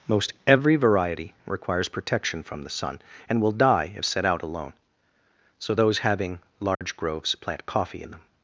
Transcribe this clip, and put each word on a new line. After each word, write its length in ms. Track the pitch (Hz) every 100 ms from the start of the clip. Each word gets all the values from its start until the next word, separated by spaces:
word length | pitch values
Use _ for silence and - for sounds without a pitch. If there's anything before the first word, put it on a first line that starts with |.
| -
Most 260 | 104 - - -
every 280 | 135 147
variety 580 | 156 123 101 87 82 82 _
requires 420 | - 98 - 90 90
protection 560 | - - 117 - 82
from 200 | - 76
the 60 | 69
sun, 300 | - 67 69 - - -
and 120 | 117
will 100 | 107
die 420 | 107 135 98 76
if 100 | -
set 220 | - 98 95
out 160 | 85
alone, 320 | 82 82 71 - _ _ _ _ _ _ _ _
so 160 | -
those 280 | 107 110 107
having 400 | 113 98 92 87 _ _
large 360 | 98 95 90 -
groves 380 | 82 80 - -
plant 300 | - 78 -
coffee 380 | 110 87 85
in 100 | 82
them. 100 | - _ _